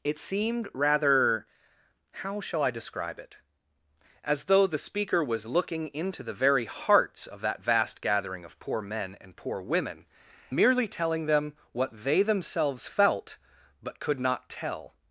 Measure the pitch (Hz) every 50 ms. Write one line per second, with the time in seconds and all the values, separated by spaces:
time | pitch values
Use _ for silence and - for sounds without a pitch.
0 | _ 147 151 - - - 190 202 214 226 233 240 220 - - 127 143 147 147 147
1 | 151 143 139 131 127 117 113 107 - _ _ _ _ _ _ _ _ _ _ _
2 | _ _ - - - 196 202 208 190 - - 156 143 131 120 117 - - - 92
3 | 87 85 82 - 73 _ - - _ _ _ _ _ _ _ _ _ _ _ _
4 | _ _ _ _ - 131 147 135 - - 196 196 196 185 160 147 - - - 208
5 | 208 196 - 175 156 123 113 107 101 110 127 170 175 - 165 160 160 - - 147
6 | 170 190 185 - 123 113 104 98 131 135 143 131 117 104 - - - - 208 180
7 | 95 - _ - - - 104 101 104 107 - - 92 120 117 113 113 - - -
8 | - 110 104 101 95 95 92 90 87 82 - _ - - 127 110 104 101 107 110
9 | 98 92 98 - - 95 90 - - 131 107 98 92 104 151 180 151 98 82 80
10 | 80 _ _ _ - - - - - - 131 151 202 247 254 247 240 - - -
11 | 170 165 160 165 160 151 151 147 147 151 - _ _ _ _ 117 127 131 113 107
12 | 107 135 151 180 202 208 214 196 160 - - 175 156 143 135 123 - - - -
13 | 202 185 110 101 - - - _ _ _ _ - - _ _ _ 113 123 - _
14 | - 151 143 127 127 131 127 - _ _ - - 165 143 101 80 73 65 _ _
15 | _ _